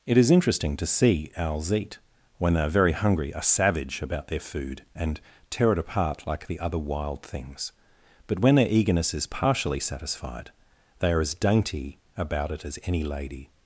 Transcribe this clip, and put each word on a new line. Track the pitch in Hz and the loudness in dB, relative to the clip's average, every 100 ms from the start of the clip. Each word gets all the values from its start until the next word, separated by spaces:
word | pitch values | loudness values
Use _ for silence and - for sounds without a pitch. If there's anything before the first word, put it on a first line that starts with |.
| - | 6
It | 120 | 6
is | 120 | 8
interesting | 180 185 - 78 71 | 6 6 0 -2 -2
to | 85 | -2
see | - 123 85 76 - | 4 4 4 -2 -6
Owls | 82 76 80 | -4 -4 -2
eat. | 107 - - _ _ _ _ | -4 -4 -16 _ _ _ _
When | 87 | 2
they | 82 | 2
are | 76 | 2
very | 95 90 | 4 4
hungry, | 80 107 87 71 | 2 0 0 -2
are | 78 | -2
savage | - - 98 82 67 - | 0 2 2 0 -6 -8
about | 69 73 - | -6 -8 -6
their | 78 | -8
food | - 76 67 65 _ | -6 -8 -8 -10 _
and | - 80 76 - _ _ | -6 -6 -6 -12 _ _
tear | - 117 | 0 2
it | 90 | 2
apart | - 107 82 73 | -2 -2 -2 -4
like | - 78 - | -6 -8 -6
the | 82 | -6
other | 85 80 | -4 -4
wild | 73 73 73 69 | -4 -4 -6 -8
things, | - 73 65 69 - _ _ _ _ _ | -10 -12 -12 -10 -12 _ _ _ _ _
but | - 95 | -6 2
when | 123 | 6
their | 143 117 | 6 6
eagerness | 110 104 85 82 | 4 4 2 0
is | 78 - | -4 -8
partially | - 131 135 - 69 | -2 0 0 -2 -4
satisfied, | - 69 82 - 64 60 - _ _ _ _ _ | -4 -6 -8 -8 -8 -12 -14 _ _ _ _ _
they | 87 | 0
are | 82 | 2
as | 78 | 0
dainty | - 98 110 107 76 69 - _ - | 0 2 2 2 -6 -10 -14 _ -8
about | 76 73 76 | -4 -4 -4
it | 76 | -6
as | 73 - | -8 -8
any | - 87 | -4 -2
lady. | 76 71 69 67 67 _ | -2 -6 -8 -12 -16 _